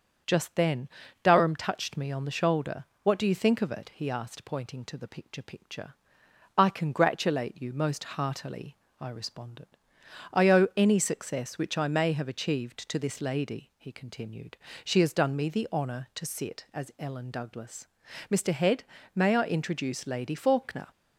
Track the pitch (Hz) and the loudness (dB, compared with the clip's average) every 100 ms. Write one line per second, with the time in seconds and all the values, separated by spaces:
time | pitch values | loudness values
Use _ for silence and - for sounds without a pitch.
0 | _ _ - 175 - - 165 131 139 - | _ _ -2 0 0 0 0 0 -6 -16
1 | - _ 185 170 165 156 - - - - | -20 _ 6 8 6 0 -4 -6 -6 -6
2 | 139 135 139 - 170 160 139 - - _ | -4 -4 -6 0 2 2 -2 -8 -12 _
3 | - 202 214 180 220 233 165 120 - - | 2 4 2 4 4 4 0 -4 -10 -6
4 | 147 123 120 - - 143 123 131 120 139 | -4 -4 -6 -14 -8 -8 -6 -12 -12 -12
5 | 117 - - - - - _ - 98 _ | -12 -14 -14 -16 -14 -18 _ -14 -14 _
6 | _ _ _ _ _ - 190 - 156 139 | _ _ _ _ _ 4 4 2 -4 4
7 | 165 - 180 143 120 - 123 131 151 143 | 2 4 0 0 -4 -8 -10 -2 -2 -2
8 | - - 139 135 131 127 143 _ _ _ | -8 -4 -4 -4 -8 -10 -12 _ _ _
9 | 131 117 - - 120 117 - _ _ _ | -10 -8 -10 -12 -16 -16 -20 _ _ _
10 | - - - - 190 185 190 - 202 208 | -20 -20 -2 4 8 8 6 4 6 4
11 | - 160 - 135 127 - 156 165 147 156 | 2 -4 -4 -6 -6 -6 -4 -2 0 2
12 | 165 151 131 - - 139 120 - - 156 | 2 0 -4 -4 -2 -2 -4 -12 -6 -4
13 | 139 - 143 139 139 117 139 _ 135 - | -4 -4 -4 -2 -4 -8 -12 _ -16 -14
14 | 123 - 110 110 113 - - - - 190 | -14 -12 -12 -12 -14 -18 -18 -14 2 4
15 | 165 - 139 139 151 214 226 165 131 123 | 4 4 2 2 -2 -2 -2 -2 -2 -6
16 | 127 - 160 - 120 - - - 135 - | -10 -10 -10 -8 -8 -10 -12 -10 -10 -10
17 | 143 131 123 123 120 120 113 - - _ | -10 -8 -8 -8 -8 -10 -14 -16 -18 _
18 | - - - 196 - 151 180 254 _ - | -18 -16 -2 0 0 2 2 2 _ -20
19 | - 190 190 233 226 165 156 160 135 123 | -8 2 4 4 2 -2 -2 -4 -4 -6
20 | - 123 123 156 262 262 - - - _ | -6 -6 -4 0 4 2 0 -12 -12 _
21 | _ | _